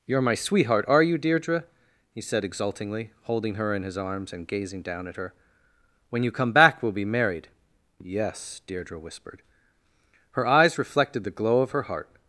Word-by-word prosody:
"You're 135 +1 0
my 120 -3 +2
sweetheart, 190 - +2
are 150 +4 +7
you, 165 0 +1
Deirdre?" 165 +1 0 0.5
he - - -11
said - - -2
exultingly, 105 +2 -6
holding 110 -3 -3
her 105 -1 -2
in 100 -2 -4
his 95 0 -9
arms 95 -1 -7
and 85 -1 -12
gazing 95 -2 -6
down 90 +1 -8
at 90 - -13
her. 90 0 -9 0.8
"When 120 0 -2
you 120 - -1
come 130 -4 -1
back 160 +1 +8
we'll 115 -2 -1
be 100 0 -5
married." 105 -7 -1 0.5
"Yes," 95 +2 -7
Deirdre 90 -3 -10
whispered. 80 0 -16 0.9
Her - - -2
eyes - - +6
reflected - - 0
the - - -5
glow 115 +4 +2
of 130 - -2
her - - -1
heart. - - -8
105 Hz, 180 wpm, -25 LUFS, 95-125 Hz, 0.9 s, back